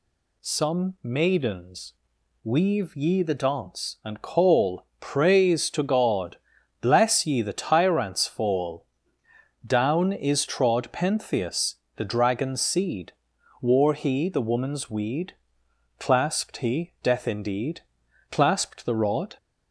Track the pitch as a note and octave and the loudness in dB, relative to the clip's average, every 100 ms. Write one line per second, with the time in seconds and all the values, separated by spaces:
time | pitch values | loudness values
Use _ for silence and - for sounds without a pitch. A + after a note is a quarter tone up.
0 | _ _ _ _ - - D3+ E3+ F#3 F#3 | _ _ _ _ -8 -2 0 0 -2 -4
1 | A#2+ C3 F3 F#3 B2 F#2 F2+ F#2 - _ | -6 0 2 2 0 -4 -10 -16 -18 _
2 | _ _ _ _ A2 C3 G3 G3+ F3 C#3 | _ _ _ _ -2 0 2 0 -4 -2
3 | D3+ F#3+ D#3+ C#3 C3+ C#3 F#2 - - - | 0 2 0 0 0 -2 -6 -10 -10 -10
4 | A2 G#2+ - - F#3 D3 G2 F#2 _ _ | -10 -10 -2 2 6 6 4 -2 _ _
5 | - C#3 E3 G3 F#3 D#3+ - - C#3 B2+ | -4 2 4 6 4 2 0 -2 0 2
6 | B2 G2+ F2 - _ _ _ _ A#2 D#3 | 2 0 -4 -10 _ _ _ _ 4 4
7 | G#3+ - D#3 C3 G#2 - - D#3+ F#3 D#3+ | 4 2 0 0 -2 -6 0 2 4 0
8 | G2+ F#2+ - - A2 F#2+ F2 E2 _ _ | -2 -4 -6 -2 -2 -2 -4 -10 _ _
9 | _ _ _ - _ _ - B2 C3 E3 | _ _ _ -20 _ _ 0 2 2 2
10 | F#3 G3 C#3 C#3+ - - B2+ A#2 B2 - | 0 0 -2 0 -2 0 2 2 -2 -4
11 | F3+ G#3+ - B2 F2+ - - - _ - | -2 -2 -2 -2 -2 -4 -6 -8 _ -8
12 | G#2 A#2 A#2+ B2 C3 B2+ - F3+ G3 G#2 | -4 2 2 2 -4 -2 -2 -2 -2 -4
13 | F2+ _ _ _ _ _ A#2+ B2+ D3 D3 | -8 _ _ _ _ _ 2 4 4 2
14 | C#3+ C3 F3+ D#3 A2+ A#2+ C3+ C#3+ - G#2+ | -2 0 -2 -2 -2 -2 -4 -6 -6 -4
15 | G#2+ C#3 F#3 _ _ _ _ _ _ _ | -4 -4 -8 _ _ _ _ _ _ _
16 | - B2+ D3 - - - A#2+ C3+ E3+ _ | 2 2 2 -4 -8 -4 -2 -2 -4 _
17 | B2+ B2 - G#2 G2+ G2 C3 F3 _ _ | -2 0 -2 -4 -4 -4 -4 -8 _ _
18 | _ _ _ - D3 F#3+ - - - A2+ | _ _ _ 2 2 2 -4 -6 -2 0
19 | G#2 A#2 G3+ - _ _ _ | 0 0 -6 -12 _ _ _